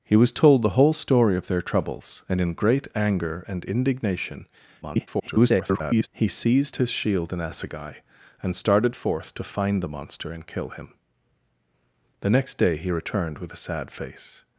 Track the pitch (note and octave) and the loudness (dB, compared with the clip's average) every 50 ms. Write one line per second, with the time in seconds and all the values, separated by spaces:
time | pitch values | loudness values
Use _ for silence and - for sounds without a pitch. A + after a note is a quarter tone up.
0 | _ _ G#2+ G#2+ A#2+ B2 - - - D3+ C#3 B2 A2 G#2 F2 A2+ C#3 D#3 D#3+ - | _ _ 6 6 6 4 4 4 6 6 6 6 4 2 4 4 4 4 2 -2
1 | - - C3+ B2 A#2 G#2+ F#2 F2+ - - F#2 F2 - - - F#2+ D#2+ - B1+ A#1+ | 0 2 4 4 4 4 2 0 0 -2 -2 -2 -2 0 -2 0 0 -2 -8 -10
2 | - - - - _ - F#2 F2+ F2+ F2 E2 - G#2 G#2+ B2+ C#3 C#3 - _ G#2+ | -12 -18 -20 -20 _ -2 0 0 0 -2 -2 0 2 2 2 2 -2 -6 _ -2
3 | G#2 G#2 G2+ F2+ E2+ D#2+ D#2+ F2 F2+ - G2 F2+ - - G#2 A#2+ B2+ C#3 B2+ C3 | 0 0 0 0 -2 -4 -6 -8 -8 -8 -8 -8 -6 -4 -2 0 0 0 -2 0
4 | - G#2 F#2 F2 - - D2 - - _ _ _ _ _ _ _ - D2+ D#2 - | -2 -2 -2 -2 -6 -10 -10 -14 -16 _ _ _ _ _ _ _ -12 -4 -4 -4
5 | - - - G2+ - - - G#2+ A#2+ A#2+ A#2 F#2+ F#2+ - F#2+ - D#2 D2+ A#2+ A2 | -4 -2 -6 -6 -6 0 4 4 6 6 4 2 2 0 -2 -2 0 0 0 0
6 | G#2+ - _ - A2+ G2 - - - A#2 B2 C3+ C#3 C3+ - - B2 A#2 - - | 0 -2 _ -2 -2 -2 -2 0 0 2 2 2 2 0 -2 -2 -2 -2 -2 -4
7 | - G#2+ G2+ F2+ E2+ E2 F#2+ F2 E2+ D#2+ E2 - - D#2 - D2+ D2 D2+ - - | -2 0 0 0 -2 -2 -4 -6 -6 -6 -6 -8 -8 -8 -10 -10 -12 -12 -14 -16
8 | _ _ _ _ - - _ _ - F#2 F2+ - - - G2+ G#2+ A2 A#2+ B2 - | _ _ _ _ -20 -20 _ _ -4 -4 -4 0 4 4 4 6 4 2 -2 -2
9 | - A2 E2+ D#2 - - _ - F#2 - - G#2 G2 G2+ G2+ G2 E2+ D#2 D2 D2 | -2 -2 -2 -2 -6 -10 _ -10 -10 -6 -4 -2 0 0 0 0 -2 -4 -6 -8
10 | D2 - - - - D#2+ E2 E2 D#2+ - - F#2+ D2+ C2 - - C#2 - _ _ | -10 -12 -12 -12 -10 -10 -10 -10 -12 -8 -8 -6 -6 -6 -10 -14 -16 -16 _ _
11 | _ _ _ _ _ _ _ _ _ _ _ _ _ _ _ _ _ _ _ _ | _ _ _ _ _ _ _ _ _ _ _ _ _ _ _ _ _ _ _ _
12 | _ _ _ _ - G2+ A2 C3+ B2+ - - - A2 F#2 E2 D#2 E2+ F2+ F2 E2 | _ _ _ _ 0 2 2 2 2 -2 -2 0 2 2 2 0 -2 -2 -2 -2
13 | - - - G2+ F2 D#2+ D2+ - F2+ D#2+ - - - - E2+ D2+ C#2+ C2+ - - | -4 -2 -4 -2 -2 -4 -6 -8 -12 -12 -10 -10 -8 -6 -6 -6 -8 -10 -10 -12
14 | D2+ B1+ - - - - - - _ _ _ | -12 -12 -12 -18 -20 -20 -20 -20 _ _ _